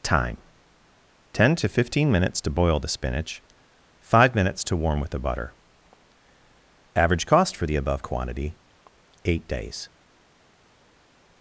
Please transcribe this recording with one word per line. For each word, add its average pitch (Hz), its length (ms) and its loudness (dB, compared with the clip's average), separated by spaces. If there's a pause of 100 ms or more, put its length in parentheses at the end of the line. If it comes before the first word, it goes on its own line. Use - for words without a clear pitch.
Time. 60 340 0 (920)
Ten 135 260 4
to - 120 -2
fifteen 143 420 0
minutes 90 300 2
to - 80 -4
boil 80 300 2
the - 80 -6
spinach, - 560 -6 (560)
five 123 340 4
minutes 92 320 0
to 98 100 -2
warm 78 240 0
with 73 120 -4
the 73 80 -6
butter. 62 340 -6 (1400)
Average 82 300 2
cost 180 300 4
for 85 120 -4
the 76 100 -2
above 69 280 -2
quantity, 64 540 -6 (720)
eight 85 220 0
days. - 420 -10 (1500)